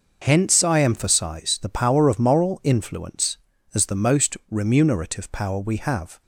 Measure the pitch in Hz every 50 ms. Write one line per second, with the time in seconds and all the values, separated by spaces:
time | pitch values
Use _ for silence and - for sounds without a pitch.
0 | _ _ _ _ - 127 143 170 190 - - - - 165 165 156 143 123 113 -
1 | - 98 - - 92 82 80 80 - - - - - 98 - - 123 123 131 151
2 | 151 143 117 - 117 120 139 160 175 185 190 - - 147 127 110 - - - 87
3 | 85 85 - - - - - _ _ _ _ _ _ _ - 110 - - 101 98
4 | 104 120 139 147 - - - - _ _ 110 104 101 107 120 143 160 156 120 85
5 | 80 - - - - - - - 104 95 95 98 101 110 110 104 - 151 135 92
6 | 82 - - _ _